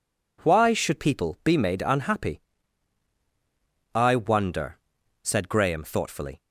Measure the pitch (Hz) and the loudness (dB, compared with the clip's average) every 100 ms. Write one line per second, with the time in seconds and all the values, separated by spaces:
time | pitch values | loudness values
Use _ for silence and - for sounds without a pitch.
0 | _ _ _ _ 156 196 233 220 - 160 | _ _ _ _ 2 4 4 2 -2 0
1 | - 131 82 - - 170 98 92 92 139 | 0 0 -4 -2 0 2 0 -2 -2 -2
2 | 131 214 98 76 _ _ _ _ _ _ | -2 -4 -4 -8 _ _ _ _ _ _
3 | _ _ _ _ _ _ _ _ _ 113 | _ _ _ _ _ _ _ _ _ 0
4 | 123 127 101 107 95 82 67 - _ _ | 2 2 2 0 0 -4 -8 -12 _ _
5 | _ _ - 110 85 107 95 80 80 104 | _ _ -4 -4 0 0 0 -2 -4 -6
6 | 82 - 71 67 _ | -6 -8 -10 -12 _